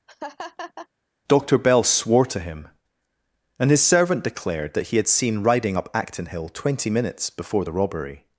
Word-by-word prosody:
Doctor 140 -1 +3
Bell 125 -2 +4
swore 120 +4 +4
to 100 - -6
him, 80 -4 -13 0.9
and 130 +2 +1
his 145 -1 +5
servant 175 +3 +4
declared 80 -4 -6
that - - -4
he 115 - -2
had 110 - +1
seen 110 -5 +2
riding 115 -4 +1
up 90 - -5
Acton 90 - -5
Hill 85 -2 -10
twenty 130 - -4
minutes 115 +2 -3
before - - -5
the 80 - -8
robbery. 85 -7 -5
115 Hz, 155 wpm, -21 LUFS, 90-130 Hz, 0.9 s, his